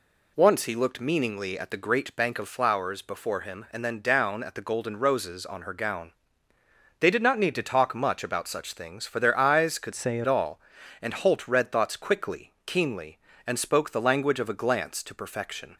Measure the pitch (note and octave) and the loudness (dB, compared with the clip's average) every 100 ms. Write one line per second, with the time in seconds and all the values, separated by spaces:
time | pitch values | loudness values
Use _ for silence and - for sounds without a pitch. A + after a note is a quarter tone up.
0 | _ _ _ - F#3 E3 - A#2 B2 - | _ _ _ 6 6 6 -2 -2 -2 -2
1 | B2+ E3 A#2+ G2+ F#2+ F#2 F#2+ G#2 G2+ B2+ | -2 0 0 -4 -6 -6 -8 -8 0 0
2 | C#3 - A#2+ A#2 G2+ - A#2+ G2+ F#2 G2 | 0 -4 -2 -2 -10 0 2 2 -2 -8
3 | - G2 A#2 G2 G2 F#2+ A2+ A#2 A#2 A2+ | -10 -6 -4 -4 -4 -12 -12 -6 -6 -2
4 | A#2 C3+ G#2+ G#2+ - - G#2 A2+ A2 G#2 | 2 4 2 -2 -8 -10 -4 -2 -2 0
5 | C3+ C3 F#2+ F2+ - F#2+ F#2 F2+ G#2+ F#2 | 2 2 -2 -10 -10 -10 -10 -6 -4 -4
6 | E2 _ _ _ _ _ _ _ _ _ | -10 _ _ _ _ _ _ _ _ _
7 | E3+ A3+ A#3+ B3 F#3 B2 - C3 B2+ A2+ | 4 4 2 2 0 0 0 2 2 2
8 | C3+ F#2+ E2+ F2 - - - - E2 F#2+ | -2 -2 -4 -4 -4 -10 -10 -12 -14 -12
9 | - A2+ A#2+ A#2+ C3+ D3+ D#3+ - - - | -8 2 2 4 4 6 4 -2 -8 -4
10 | B2+ A#2 A#2 B2+ D#2+ - _ - - - | -2 0 2 2 0 -6 _ -20 -20 -10
11 | A#2 - G3 D3+ - B2 A#2+ A2+ G#2+ - | -8 0 2 2 4 2 4 0 0 -4
12 | - G3 - E2+ - _ - F3+ D#3 G2 | -2 -2 -2 -8 -10 _ -4 -2 0 -4
13 | D#2 - _ - - B2 - D3 D3+ A2+ | -10 -18 _ -12 -6 -4 2 2 2 0
14 | B2 C#3 C#3 C3 A2+ G2+ A#2 A#2 D2+ - | 2 2 2 0 -2 -2 0 0 -2 -8
15 | - - G2+ G#2+ G2 - - | -12 -12 -10 -8 -8 -10 -14